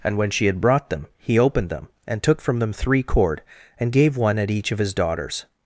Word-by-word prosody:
And 105 Hz, -1 st, -1 dB
when 105 Hz, -1 st, 0 dB
she 105 Hz, +1 st, +2 dB
had 95 Hz, -2 st, -1 dB
brought 135 Hz, +4 st, +3 dB
them, 75 Hz, 0 st, -6 dB
he 115 Hz, -, -1 dB
opened 125 Hz, -6 st, +3 dB
them, 80 Hz, -, -9 dB, 0.2 s
and 110 Hz, -3 st, -5 dB
took 155 Hz, 0 st, +3 dB
from 135 Hz, -5 st, -1 dB
them 110 Hz, -2 st, -1 dB
three 130 Hz, +5 st, +1 dB
cord, -, -, 0 dB, 0.4 s
and 120 Hz, 0 st, -1 dB
gave 140 Hz, +2 st, +4 dB
one 110 Hz, -3 st, +1 dB
at 105 Hz, 0 st, -1 dB
each 105 Hz, +1 st, -2 dB
of 110 Hz, -, -3 dB
his 100 Hz, -2 st, -1 dB
daughters. 85 Hz, -2 st, -3 dB
110 Hz, 245 wpm, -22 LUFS, 100-130 Hz, 0.4 s, gave